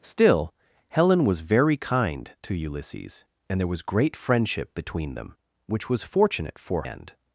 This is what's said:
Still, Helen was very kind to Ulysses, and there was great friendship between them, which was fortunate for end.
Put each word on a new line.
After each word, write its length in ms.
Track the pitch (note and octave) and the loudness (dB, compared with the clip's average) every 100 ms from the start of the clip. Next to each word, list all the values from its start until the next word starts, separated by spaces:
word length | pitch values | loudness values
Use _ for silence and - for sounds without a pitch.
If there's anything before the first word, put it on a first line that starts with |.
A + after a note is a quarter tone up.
Still, 520 | - - A3 F2 D#2+ _ _ _ _ | -12 4 4 6 0 _ _ _ _
Helen 360 | - F3+ F#3 | 2 4 6
was 160 | B2 E2+ | 4 0
very 360 | D#2+ G#2+ D3+ D3 | 2 4 4 0
kind 540 | - B2+ G2+ C#2+ A#1 _ | 0 0 0 -4 -10 _
to 140 | - | -8
Ulysses, 680 | F2+ D#2 C#2+ C#2+ G1+ G1+ - _ _ _ | -4 -4 -6 -8 -12 -12 -16 _ _ _
and 120 | F#2+ | -2
there 120 | F2+ | 0
was 100 | E2+ | -2
great 340 | - G2 D#3 | -2 0 0
friendship 580 | - - A#2+ A2+ - - | -2 0 2 2 -4 -6
between 400 | - - F2 D2+ | -8 -6 -6 -6
them, 220 | A#1 A1+ _ _ _ - | -8 -12 _ _ _ -6
which 220 | G#2+ - | -6 -2
was 140 | B2 | -4
fortunate 540 | - F#3 G3+ - D2+ - | -2 2 2 2 -8 -10
for 260 | - F2 | -6 -4
end. 300 | B1+ G#1 G1+ _ _ | -4 -12 -16 _ _